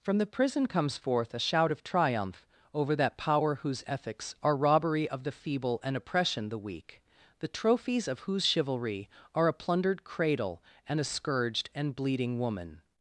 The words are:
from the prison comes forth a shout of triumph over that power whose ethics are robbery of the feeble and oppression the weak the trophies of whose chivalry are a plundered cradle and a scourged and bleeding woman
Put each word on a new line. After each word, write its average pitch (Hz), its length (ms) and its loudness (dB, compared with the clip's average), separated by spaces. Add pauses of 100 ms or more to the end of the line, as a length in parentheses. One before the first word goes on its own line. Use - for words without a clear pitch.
from 196 160 0
the 208 80 2
prison 269 400 0
comes 151 320 0
forth 120 380 0
a 117 40 -4
shout 160 320 2
of 147 120 -4
triumph 117 640 0 (260)
over 151 220 0
that 143 220 0
power 151 380 2
whose 135 300 -4
ethics - 560 -6
are 147 160 2
robbery 156 500 2
of 131 160 -8
the 143 80 -4
feeble 131 520 -2
and 135 120 -2
oppression 127 540 -2
the 113 80 -6
weak 98 460 -10 (360)
the 156 80 -6
trophies 240 600 0
of 131 120 -4
whose 196 280 -2
chivalry 120 640 0 (240)
are 165 140 4
a 151 80 2
plundered 180 500 0
cradle 123 560 -2 (260)
and 151 140 0
a 139 40 0
scourged 120 680 -2
and 143 220 -4
bleeding 123 440 0
woman 90 440 -4 (180)